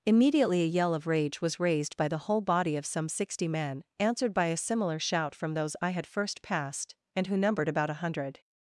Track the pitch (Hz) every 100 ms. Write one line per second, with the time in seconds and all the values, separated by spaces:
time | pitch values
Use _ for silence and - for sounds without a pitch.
0 | - 226 269 294 240 180 165 175 175 160
1 | 165 160 147 - 170 - 175 160 165 -
2 | 151 160 - 214 196 175 175 147 - 165
3 | 160 - 202 - 170 156 147 135 - -
4 | 208 240 240 190 170 165 - 226 190 156
5 | - 175 151 - 160 156 151 - 180 180
6 | 160 - 202 - - 180 139 - - -
7 | _ - 185 196 202 214 156 151 151 151
8 | 170 156 139 - _ _